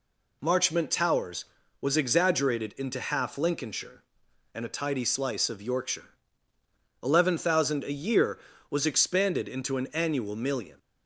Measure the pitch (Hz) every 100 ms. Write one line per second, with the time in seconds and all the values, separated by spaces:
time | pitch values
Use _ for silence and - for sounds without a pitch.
0 | _ _ _ _ 151 180 - 165 147 -
1 | 170 143 92 87 - _ _ _ 139 143
2 | 131 147 185 147 139 117 110 - 135 123
3 | - 143 123 - 165 165 117 - 90 85
4 | _ _ _ _ _ 113 117 - 143 135
5 | 120 - 135 104 - 104 107 127 - -
6 | - _ _ _ _ _ _ _ _ _
7 | 123 160 175 165 170 160 147 147 135 143
8 | 170 220 120 95 - - _ 143 151 -
9 | - 185 196 147 101 127 127 131 127 156
10 | 165 147 104 107 131 135 87 69 _ _